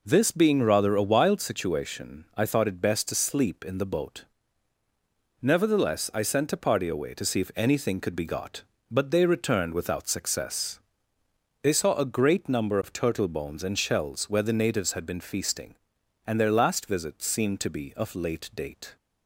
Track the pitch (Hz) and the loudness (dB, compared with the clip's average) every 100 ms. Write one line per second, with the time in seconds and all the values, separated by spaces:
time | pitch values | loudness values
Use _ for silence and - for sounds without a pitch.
0 | 104 160 233 - 160 143 113 101 101 101 | 4 4 4 4 4 6 6 6 6 2
1 | 101 110 170 202 - - 98 78 69 - | 4 4 4 2 -4 -4 -2 -2 -2 -10
2 | 64 71 - - 110 113 107 90 104 104 | -12 -16 -12 -2 0 2 0 0 0 0
3 | - - - 143 113 - - 92 98 80 | -2 -2 -2 0 0 -2 -8 -6 -4 -4
4 | 69 - - _ _ _ _ _ _ _ | -6 -12 -20 _ _ _ _ _ _ _
5 | _ _ _ _ 123 170 214 214 104 76 | _ _ _ _ 2 2 4 2 2 0
6 | - 110 107 139 147 - 147 104 87 76 | -4 -4 0 -2 -2 -2 0 2 0 -4
7 | 64 64 101 98 92 - 117 143 110 95 | -6 -6 -4 -2 -2 0 2 2 0 -4
8 | - 90 82 67 - - _ _ _ 120 | -4 -4 -4 -6 -6 -14 _ _ _ -2
9 | 139 170 180 170 - 107 85 85 - 73 | 2 2 2 2 2 0 2 -2 -2 -4
10 | - 87 - - 62 - - - _ _ | -4 -6 -4 -4 -4 -6 -8 -10 _ _
11 | _ _ _ _ _ _ 139 151 - - | _ _ _ _ _ _ 0 2 2 0
12 | 135 123 135 185 - 123 107 101 - - | 0 2 4 4 0 -2 2 0 -2 -2
13 | 123 113 95 78 73 76 92 101 - 110 | 0 0 -2 -2 -6 -6 -4 -4 0 -2
14 | 73 - - 104 107 113 113 110 87 92 | -2 -6 -2 0 2 2 2 0 -2 -4
15 | 82 90 - 101 - - 65 - _ _ | -6 -8 -6 -6 -4 -6 -10 -18 _ _
16 | _ _ - 110 110 110 143 - - 92 | _ _ -4 2 4 4 4 0 -4 -4
17 | 80 - - - 104 98 98 78 69 - | -4 -8 -4 -2 -2 -2 -6 -6 -10 -6
18 | 110 95 85 80 - - 71 - - - | -6 -4 -4 -6 -8 -8 -10 -12 -20 -20
19 | _ _ | _ _